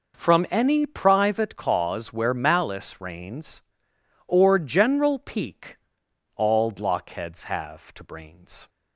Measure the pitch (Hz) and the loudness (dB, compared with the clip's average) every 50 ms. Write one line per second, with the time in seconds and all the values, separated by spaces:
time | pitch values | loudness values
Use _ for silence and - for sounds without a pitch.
0 | _ _ _ - - - 170 165 180 - 175 214 247 269 302 302 302 285 _ - | _ _ _ -2 4 4 4 4 4 0 0 0 2 2 2 0 -2 -4 _ 2
1 | - 285 294 294 202 208 202 - 220 220 - - - 131 107 90 85 85 92 110 | 4 4 6 6 4 0 0 -2 -4 -6 -6 -6 -2 0 0 2 0 0 -2 -4
2 | 110 - - 113 113 120 127 123 127 147 170 180 170 110 98 95 - - - - | -6 -8 -4 -2 0 0 0 2 2 2 2 2 0 -2 -4 -8 -8 -12 -16 -12
3 | 92 92 85 85 90 92 113 147 160 - - - _ _ _ _ _ _ _ _ | -10 -10 -10 -10 -10 -10 -10 -10 -12 -12 -16 -18 _ _ _ _ _ _ _ _
4 | _ _ _ _ _ - 175 180 190 196 190 190 160 123 123 175 214 254 277 285 | _ _ _ _ _ 0 4 4 6 6 4 2 0 0 2 2 2 4 2 2
5 | 294 294 285 262 _ - - 220 156 101 - _ - - - _ _ _ _ _ | 2 0 0 -2 _ -6 -6 -4 -6 -6 -8 _ -20 -20 -20 _ _ _ _ _
6 | _ _ _ _ _ _ _ - 107 107 110 110 113 113 101 - 104 98 90 87 | _ _ _ _ _ _ _ -2 0 2 4 4 2 0 -2 -4 -2 -2 -2 -2
7 | - - - 98 87 85 82 - - - 98 85 78 76 78 80 - - - - | -4 -10 -10 -8 -8 -8 -10 -14 -8 -6 -6 -6 -6 -10 -14 -18 -20 -20 -20 -20
8 | 80 - 80 80 80 78 82 87 87 - - - - _ _ _ _ _ _ | -16 -14 -14 -16 -16 -18 -20 -20 -20 -18 -18 -18 -18 _ _ _ _ _ _